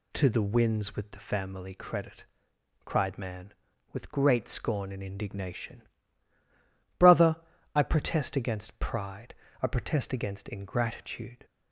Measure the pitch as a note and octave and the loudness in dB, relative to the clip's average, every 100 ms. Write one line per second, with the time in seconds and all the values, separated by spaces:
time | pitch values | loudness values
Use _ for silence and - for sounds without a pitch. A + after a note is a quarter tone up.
0 | _ - C#3 A2+ G2+ A#2 A#2 A2 G#2 - | _ 2 2 4 2 2 2 2 -2 -6
1 | G#2 - - G2+ F#2+ F#2+ F#2+ F#2 - G#2+ | -8 -14 -4 -4 -4 -8 -10 -12 -6 -6
2 | G2 - - _ _ _ _ _ - A2 | -6 -16 -20 _ _ _ _ _ -4 -2
3 | G2 G2 F#2 F2+ G2 _ _ _ _ C3+ | 0 -4 -8 -10 -14 _ _ _ _ -10
4 | - - C#3+ B2 - - - G#2 G2 G2 | -6 0 2 2 0 -2 -2 -2 -4 -8
5 | F#2+ G2 G#2 G2+ F#2 E2+ - A#2+ _ _ | -8 -6 -6 -4 -6 -8 -14 -16 _ _
6 | _ _ _ _ _ _ _ _ _ _ | _ _ _ _ _ _ _ _ _ _
7 | F3+ D#3+ E3 D#3+ _ _ _ D3 C#3+ D#3 | 8 10 6 4 _ _ _ -2 2 2
8 | - D#3 - C#3 A#2+ G#2+ - _ - A2 | 2 -2 0 -2 -2 -4 -6 _ -2 -2
9 | G2 G2 A#2 - - - A#2+ A#2+ - D3+ | -6 -10 -16 -20 -20 -6 -2 -2 0 -2
10 | - B2 G#2+ G2+ - G2+ G2 A#2+ A#2 - | 0 -2 -4 -6 -8 -8 -4 -2 -2 -4
11 | - - A2 A#2+ - _ _ | -12 -10 -12 -14 -20 _ _